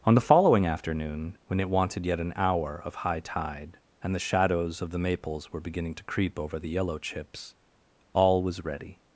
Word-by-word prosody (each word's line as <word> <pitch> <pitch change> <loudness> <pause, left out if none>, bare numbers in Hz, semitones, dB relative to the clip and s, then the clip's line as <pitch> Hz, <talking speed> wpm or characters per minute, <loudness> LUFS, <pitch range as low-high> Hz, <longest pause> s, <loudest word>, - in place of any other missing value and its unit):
On 115 - +7
the 125 - +7
following 150 - +8
afternoon, 80 +1 -4
when 95 - -2
it 95 -1 -1
wanted 95 0 0
yet 90 -1 0
an 85 0 -4
hour 90 -6 0
of - - -9
high - - -2
tide, 75 0 -7 0.2
and 95 +2 -2
the - - -2
shadows 90 -2 +1
of 90 - -5
the 90 - -6
maples 90 -4 -3
were 85 - -7
beginning 85 0 -6
to 80 - -14
creep 95 -4 -2
over 75 +1 -5
the 80 +1 -8
yellow 90 -1 -2
chips, - - -9 0.6
all 95 -1 +5
was 90 -1 -4
ready. 75 -3 -9
85 Hz, 195 wpm, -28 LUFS, 80-95 Hz, 0.6 s, following